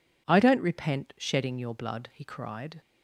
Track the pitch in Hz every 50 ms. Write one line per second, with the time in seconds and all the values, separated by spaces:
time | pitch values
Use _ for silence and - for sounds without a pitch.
0 | _ _ _ _ _ - 165 196 220 254 269 240 175 175 160 - - 160 139 135
1 | - - - _ - - - 139 127 131 127 123 123 120 113 - 120 113 113 117
2 | 123 - _ - 143 - - - 120 117 107 110 127 160 160 160 _ _ _ _